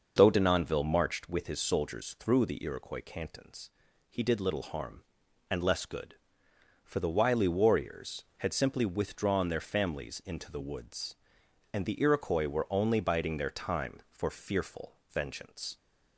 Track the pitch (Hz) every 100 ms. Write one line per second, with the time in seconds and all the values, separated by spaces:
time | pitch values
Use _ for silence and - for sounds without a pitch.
0 | _ - 104 104 92 90 76 76 76 85
1 | 76 - - 85 - 76 - 82 73 57
2 | - - - 127 104 73 78 65 - 64
3 | - - 80 - - - - _ _ _
4 | _ - 117 113 95 76 - 78 64 -
5 | _ _ _ _ _ 92 90 92 - -
6 | - - _ _ _ _ _ _ _ -
7 | 85 87 120 120 95 87 110 92 64 -
8 | - - - _ 95 - 135 135 107 90
9 | 98 - 101 98 90 80 - 104 95 71
10 | 57 - - 80 - 76 69 69 60 -
11 | - - _ _ _ _ _ 104 95 -
12 | 147 147 - 85 76 73 - 98 110 113
13 | 90 85 82 78 69 - - 82 64 -
14 | _ - 80 - - 98 - - - _
15 | _ 80 69 - - - - - _ _
16 | _